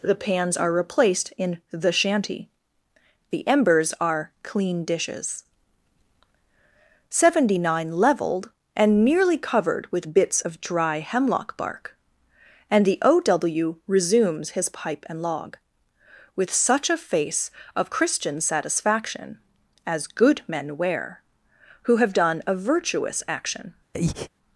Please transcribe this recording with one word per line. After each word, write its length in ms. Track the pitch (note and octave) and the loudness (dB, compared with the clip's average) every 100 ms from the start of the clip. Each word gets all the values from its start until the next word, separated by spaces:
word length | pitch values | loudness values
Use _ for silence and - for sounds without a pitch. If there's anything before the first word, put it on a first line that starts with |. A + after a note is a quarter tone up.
The 140 | - | 0
pans 420 | G3 - F3+ F3+ F3 | -2 0 -2 -2 0
are 160 | E3+ | 0
replaced 580 | E3+ F3 - A3+ F#3 - - | 0 0 4 4 2 -4 -4
in 240 | F#3 E3+ _ | -4 -4 _
the 200 | E3+ F3 | -2 0
shanty, 580 | E3+ G3 G3+ G3 - - _ _ _ _ _ _ _ _ | 2 0 0 -2 -8 -12 _ _ _ _ _ _ _ _
the 180 | E3 - | -4 2
embers 460 | C#4+ G#3+ D#3+ D#3+ - | 2 4 4 2 -2
are 320 | E3+ D#3 D#3 _ | -2 -2 -6 _
Clean 400 | - G#3 F#3+ F3 | -6 -2 -2 -2
Dishes. 640 | D#3+ D#3+ - - - - _ _ _ _ _ _ _ _ _ _ _ _ _ _ _ _ _ | -4 -4 -4 -8 -8 -10 _ _ _ _ _ _ _ _ _ _ _ _ _ _ _ _ _
Seventy 520 | - E4+ E4+ A#3+ F#3 | 4 4 4 2 2
nine 300 | E3+ E3 D#3+ | 0 -2 -4
leveled 560 | E3 A#3+ C4+ E2 F#3 G3 _ _ | 2 2 2 -2 -4 -6 _ _
and 300 | - G#3+ G#3 | 2 4 6
nearly 320 | A3+ E4+ F#4 D#4 | 4 4 2 0
covered 520 | - A#3 E3+ - - | 0 0 0 -4 -4
with 260 | F3+ D#3+ | -6 2
bits 280 | D#3+ F3+ - | 2 2 -2
of 220 | F3+ D#3+ | -6 -10
dry 380 | - F3 D#3+ D#3 | -6 -2 -2 -4
hemlock 580 | D#3+ A#3+ C4+ E3+ - - | -4 0 0 0 -4 -8
bark, 400 | - - - _ _ _ _ _ - _ _ | -8 -8 -16 _ _ _ _ _ -20 _ _
and 140 | G#3 | 4
the 140 | G3 - | 4 4
O 180 | B3+ F4 | 4 4
W 560 | D4 F3 F3 D#3+ E3 E3 - | 4 2 0 -2 -4 -4 0
resumes 640 | F#3+ E3+ A#3 G3+ D#3 D#3 | 0 4 2 2 -2 -6
his 180 | - F3 | -6 -6
pipe 360 | - E3 D3 - | -8 -10 -10 -10
and 140 | D#3+ | -8
log, 340 | E3+ D#3+ E2 - _ _ _ _ _ - _ | -6 -6 -8 -18 _ _ _ _ _ -20 _
"With 180 | - F#3 | -4 -2
such 380 | - - - - | 0 2 2 2
a 60 | E4 | -2
face 520 | - E3+ C3+ - - - - | 0 -2 0 -4 -6 -12 -8
of 160 | - F3+ | -4 -4
Christian 520 | - F4 - E3+ D3 | -2 -2 -2 -4 -4
satisfaction, 960 | - D#3 D3+ - G#3+ A3 A3 - - - _ _ _ _ - | -2 -2 -2 -2 0 -2 -4 -12 -14 -18 _ _ _ _ -6
As 200 | E3 - | -6 -6
good 340 | - B3 D4 - | 4 4 4 -4
men 320 | D#3 C#3+ D3 | -8 -8 -4
wear, 440 | F3+ D#3 C2 - _ _ _ _ _ - | -2 -2 -6 -14 _ _ _ _ _ -6
who 140 | - A#3 | 2 4
have 140 | A#3 | 4
done 320 | G3 E3+ D#3+ - | 2 0 0 -4
a 80 | |
virtuous 720 | F#3 G3+ E4+ - D#3 - - - | -4 0 0 0 -4 -4 -6 -6
action." 460 | D#3 - - - _ _ - E3+ - - _ _ | -6 -6 -10 -14 _ _ -4 -4 -4 -12 _ _